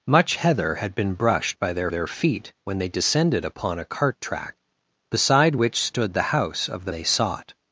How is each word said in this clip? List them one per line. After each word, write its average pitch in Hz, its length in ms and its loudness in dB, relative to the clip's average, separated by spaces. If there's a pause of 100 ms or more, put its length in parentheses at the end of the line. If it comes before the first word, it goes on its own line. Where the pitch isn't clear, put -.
Much 156 300 4
heather 101 380 2
had 101 200 -6
been 98 180 0
brushed 90 460 0
by 90 140 -2
their 90 180 -2
their 85 180 -2
feet - 440 -2 (120)
when 98 160 -2
they 92 100 -2
descended 110 560 0
upon 85 320 -4
a 82 80 -8
cart - 340 -2
track, - 360 -8 (560)
beside 143 440 4
which 117 260 0
stood 104 340 -2
the 95 200 0
house 117 360 -2
of 92 160 -8
the 92 80 -4
they 82 120 -8
sought. - 500 -2 (180)